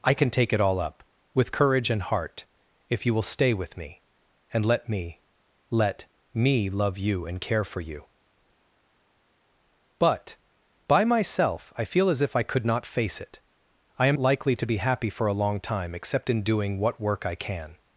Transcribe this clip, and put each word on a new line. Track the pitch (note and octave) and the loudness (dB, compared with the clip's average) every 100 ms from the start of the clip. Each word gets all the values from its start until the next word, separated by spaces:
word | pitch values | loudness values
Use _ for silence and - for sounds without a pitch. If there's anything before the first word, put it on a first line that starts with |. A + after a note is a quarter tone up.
I | C3+ | 2
can | C#3+ C3 | 2 2
take | B2+ A#2+ | 2 2
it | G#2 | 2
all | G2 F#2 | 2 0
up, | D#2 - - _ _ | -4 -8 -20 _ _
with | C3 B2 | 0 0
courage | - C#3+ C3 A#2 | 2 4 4 0
and | G#2+ | -2
heart, | - G2+ D#2 - - _ _ _ _ | 0 -2 -4 -12 -20 _ _ _ _
if | A#2 | -2
you | A#2+ | 0
will | A2 | 0
stay | - - C3 | 0 2 0
with | G#2 E2+ - | 0 -6 -10
me, | D2+ - _ _ _ _ _ | -14 -16 _ _ _ _ _
and | A2+ | -2
let | G#2+ A#2 - | 2 0 0
me | G#2 E2+ - _ _ _ _ _ | -4 -6 -12 _ _ _ _ _
let | A2+ G#2 - - _ _ | 0 0 -2 -16 _ _
me | A2 B2+ C3 G2 | 0 2 2 0
love | G2 G2+ F#2 | 0 -2 0
you | G2+ F#2+ E2 | -2 -2 -4
and | F2+ | -8
care | - A2 | -2 -2
for | G2 F#2+ | -2 -8
you. | D#2+ D2 - _ _ _ _ _ _ _ _ _ _ _ _ _ _ _ _ _ _ _ | -8 -12 -14 _ _ _ _ _ _ _ _ _ _ _ _ _ _ _ _ _ _ _
But, | E3 G#2+ - - _ _ _ _ - | 2 2 -6 -16 _ _ _ _ 2
by | D3+ | 4
myself, | A3+ A#3 G3+ - C#3 E2 - - | 4 2 2 2 0 0 -10 -6
I | |
feel | A2 F3 F#3+ | 0 2 2
as | C3 | 2
if | C#3 | 2
I | B2+ | 0
could | A2+ C3 | 0 -2
not | A2+ A#2 | 0 -2
face | - - A2 - | -2 -2 -2 -2
it! | - - _ _ _ _ _ - | -6 -18 _ _ _ _ _ 0
I | C3 | 2
am | C#3+ | 4
likely | B2+ C#3 C#3+ A#2+ | 2 2 0 0
to | A2+ | 0
be | G#2+ | 0
happy | G#2+ B2+ A2 | 0 0 -2
for | - G#2+ | 0 0
a | |
long | G2+ G#2 G#2 | 2 0 -2
time | - G#2+ F2 | -4 -4 -4
except | E2+ - C#3 - | -4 -2 -2 0
in | A2+ | 0
doing | G#2 A2 G2+ G2 | 2 0 0 0
what | A2 - | -2 0
work | G#2 G2+ F#2 | -4 -2 -4
I | F2 | -6
can. | - F2+ D#2 E2 _ | -6 -8 -10 -16 _